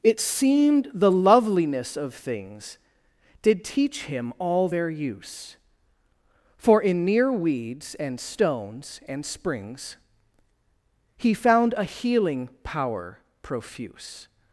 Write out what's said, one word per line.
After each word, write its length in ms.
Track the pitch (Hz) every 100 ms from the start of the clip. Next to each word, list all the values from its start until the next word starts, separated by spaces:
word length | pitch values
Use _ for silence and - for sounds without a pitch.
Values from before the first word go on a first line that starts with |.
It 160 | 220 220
seemed 680 | - - 269 285 294 294 262
the 180 | 185 196
loveliness 840 | 185 185 240 220 185 156 131 120
of 180 | 147 143
things 640 | - - 110 95 107 - - _ _ _ _ _ _
Did 220 | 220 202
teach 400 | - - 277 -
him 280 | - 135 120 -
all 300 | 180 180 185
their 220 | 170 170
use, 680 | 156 143 95 - - - - _ _ _ _ _ _ _ _ _ _
For, 240 | - 214
in 240 | 196 175
near 260 | 175 220 269
weeds, 640 | 240 165 131 117 135 -
and 240 | - 143 123
stones, 840 | - - 190 127 101 117 147 - -
and 180 | 135
springs, 720 | 147 - 185 123 98 131 - - _ _ _ _ _ _ _ _ _ _ _ _
He 160 | 240
found 400 | 202 240 233 233
a 100 | 220
healing 640 | 185 - 240 240 185 135 123 _
power 560 | - 156 131 104 87 92 _ _
profuse. 840 | - 127 - - 110 - - - - _ _